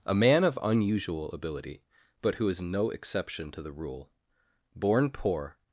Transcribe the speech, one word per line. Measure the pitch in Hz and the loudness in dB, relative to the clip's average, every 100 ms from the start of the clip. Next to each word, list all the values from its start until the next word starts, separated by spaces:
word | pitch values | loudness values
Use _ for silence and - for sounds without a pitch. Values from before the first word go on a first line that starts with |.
A | - | 0
man | 98 120 156 | 4 6 6
of | 180 135 | 4 0
unusual | 107 113 101 107 - 80 78 | 2 2 2 0 -2 -4 -6
ability; | 78 82 71 69 - _ _ _ _ | -6 -6 -6 -8 -14 _ _ _ _
but | 110 | -2
who | - 107 | 2 0
is | 90 | 0
no | 87 95 110 | -2 0 -2
exception | - - 98 - - 78 | -2 -4 -4 -4 -8 -8
to | 80 | -8
the | 76 | -10
rule, | 71 78 65 69 _ _ _ _ _ _ | -8 -8 -8 -14 _ _ _ _ _ _
born | - 101 113 143 | -2 4 4 2
poor. | - - 78 71 _ _ | 0 -2 -2 -4 _ _